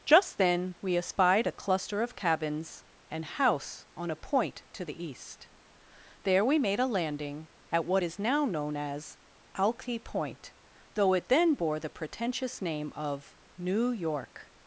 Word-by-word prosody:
Just 335 +6 +7
then 180 -1 +3
we 185 -3 +1
espied 185 +4 +4
a - - +1
cluster 195 +2 -1
of 240 +1 -2
cabins 160 -2 -1 0.3
and 160 +1 -5
house 245 - 0
on 175 0 -5
a 160 - -1
point 260 - -1
to 180 - -7
the 165 +2 -8
east. 145 -7 -11 0.7
There 190 +1 +5
we 285 +5 +5
made 205 -6 +1
a 255 - +4
landing, 155 - -3 0.2
at 170 0 +2
what 190 +1 +3
is 175 +1 -3
now 275 +8 +3
known 150 - -2
as 145 +1 -6 0.4
Alki 230 +4 0
Point, - - -6 0.4
though 200 -3 +5
it 185 - 0
then 325 +5 +6
bore 155 - 0
the 155 0 -6
pretentious 240 - -4
name 150 -4 -3
of 145 -2 -5 0.2
New 200 +7 +1
York. 160 - -5
180 Hz, 160 wpm, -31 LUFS, 155-225 Hz, 0.7 s, Just